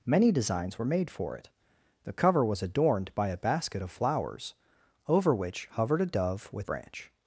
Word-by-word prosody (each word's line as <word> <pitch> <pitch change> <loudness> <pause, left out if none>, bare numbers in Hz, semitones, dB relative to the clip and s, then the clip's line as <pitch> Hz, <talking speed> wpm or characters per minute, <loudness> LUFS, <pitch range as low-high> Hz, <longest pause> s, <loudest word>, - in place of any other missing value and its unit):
Many 230 +4 +6
designs 95 - -1
were 115 - -3
made 170 +4 +1
for - - -7
it: - - -21 0.5
the - - -9
cover 175 -6 +4
was 105 -4 -1
adorned 95 - +1
by 105 -1 0
a 90 - -5
basket 150 - -1
of 90 -1 -8
flowers, 80 - -3 0.5
over 165 -1 +5
which 95 -5 -5
hovered 115 +9 +1
a - - +3
dove 95 - -3
with 105 -2 -9
branch. - - -8
110 Hz, 180 wpm, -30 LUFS, 95-160 Hz, 0.5 s, Many